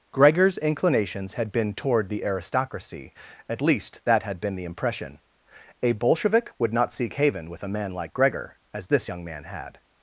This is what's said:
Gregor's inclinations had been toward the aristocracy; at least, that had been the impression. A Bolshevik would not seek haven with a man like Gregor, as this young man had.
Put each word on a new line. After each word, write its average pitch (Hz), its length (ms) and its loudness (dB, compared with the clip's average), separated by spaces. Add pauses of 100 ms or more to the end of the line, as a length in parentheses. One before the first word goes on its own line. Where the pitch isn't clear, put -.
(100)
Gregor's 160 460 6
inclinations 123 760 0
had 110 160 -2
been 107 240 0
toward 113 340 0
the 104 160 -4
aristocracy; 95 880 -4 (340)
at 113 140 -4
least, 139 420 0
that 113 200 4
had 95 160 -6
been 101 160 -2
the 92 100 -6
impression. 87 540 -6 (640)
A 123 80 4
Bolshevik 151 680 2
would 110 160 0
not 117 180 2
seek 117 220 -4
haven 95 380 0
with 85 120 -10
a 101 40 -6
man 101 260 -4
like 87 180 -6
Gregor, 117 460 0 (160)
as 107 140 -8
this 139 220 2
young 90 180 -8
man 76 180 -10
had. 80 360 -12 (240)